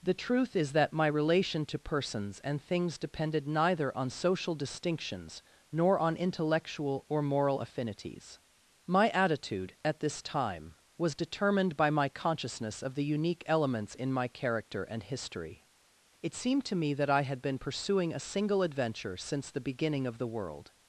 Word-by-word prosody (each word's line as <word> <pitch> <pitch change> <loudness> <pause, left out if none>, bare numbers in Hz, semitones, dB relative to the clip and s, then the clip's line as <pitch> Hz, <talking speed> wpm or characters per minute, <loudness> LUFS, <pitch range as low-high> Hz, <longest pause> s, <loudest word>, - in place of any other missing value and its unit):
The 185 +1 +2
truth 245 -3 +1
is 150 -7 +2
that 150 -1 +4
my 155 0 +4
relation 155 +2 +3
to 150 - -4
persons 115 - -4
and 145 +2 -3
things 175 -1 -1
depended 155 -1 -2
neither 155 -2 +2
on 130 0 -1
social 175 +4 0
distinctions 130 - -5 0.3
nor 175 +5 +5
on 165 0 +3
intellectual 160 -5 -1
or 150 0 +1
moral 140 -1 +2
affinities. 115 -3 -8 0.5
My 195 +5 +6
attitude, 140 - +1
at 155 -1 +1
this 150 -1 -2
time, 95 - -3 0.2
was 170 -2 +1
determined 190 +1 +1
by 150 -2 +5
my 145 -2 +3
consciousness 130 - -3
of 135 -1 -6
the 145 - 0
unique 155 +3 0
elements 130 -10 +1
in 130 +2 -3
my 125 -1 +1
character 115 -6 -3
and 110 +2 -8
history. - - -8 0.6
It 165 -2 -4
seemed 260 - +1
to 210 - -2
me 150 -5 +1
that 145 0 +1
I 140 0 +6
had 140 -2 -3
been 135 0 -2
pursuing 160 +7 0
a 145 - -5
single 200 +5 +1
adventure 120 - -2
since 140 +6 -4
the 140 - -5
beginning 140 0 -1
of 120 -2 -5
the 125 0 -3
world. 95 -11 -8
150 Hz, 165 wpm, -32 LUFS, 130-165 Hz, 0.6 s, My